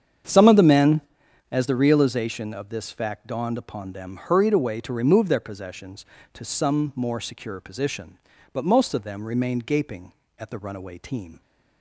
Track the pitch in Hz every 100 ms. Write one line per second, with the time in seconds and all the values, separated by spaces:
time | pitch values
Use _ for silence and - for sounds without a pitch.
0 | _ _ - 196 220 208 165 143 147 156
1 | _ _ _ _ _ 127 127 127 143 151
2 | 135 120 113 - 107 104 101 110 - -
3 | 110 104 113 117 117 117 - 107 95 95
4 | 92 95 - 180 214 202 123 110 - 120
5 | 123 202 196 127 - 101 92 - 95 98
6 | - - _ - 120 - 147 147 147 127
7 | 120 117 - - 117 95 - 98 139 -
8 | 85 90 _ _ _ 135 147 247 254 127
9 | 104 101 110 120 127 123 113 147 143 98
10 | 92 _ _ _ 110 113 98 98 95 87
11 | - 131 87 80 _ _ _ _